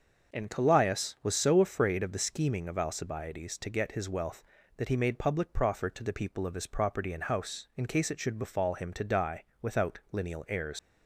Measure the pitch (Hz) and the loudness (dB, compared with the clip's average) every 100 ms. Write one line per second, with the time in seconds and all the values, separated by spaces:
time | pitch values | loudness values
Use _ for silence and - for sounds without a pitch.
0 | _ _ _ - 107 - 123 165 104 98 | _ _ _ -8 -6 2 6 6 6 2
1 | - - 107 - 139 175 190 - 110 92 | -4 -2 -2 2 6 6 6 4 2 2
2 | 98 98 - - 151 104 85 90 80 - | -2 -2 -4 0 0 0 -2 -2 -2 -4
3 | 87 80 80 80 85 - 104 110 107 113 | -6 -6 -6 -8 -8 -8 -4 -2 -2 -4
4 | 95 92 82 - _ - _ - 117 127 | -2 -2 -2 -6 _ -20 _ -8 0 2
5 | 120 117 143 151 175 - 117 98 92 - | 2 2 0 0 -2 2 2 2 -4 -2
6 | 110 - 101 - 92 87 - - 104 - | -6 -4 -4 -2 -4 -4 -6 0 0 0
7 | 95 82 - 107 - - - - 123 156 | -4 -6 -2 -2 -2 -12 -12 -6 -2 -2
8 | 160 147 131 110 120 - 90 87 87 87 | -2 -4 -4 -4 -4 0 0 0 -6 -6
9 | 104 101 82 80 - _ 113 117 90 - | 0 2 2 -4 -14 _ -2 0 0 -2
10 | _ 104 90 80 - 98 78 73 _ _ | _ -4 -4 -6 -4 -4 -4 -8 _ _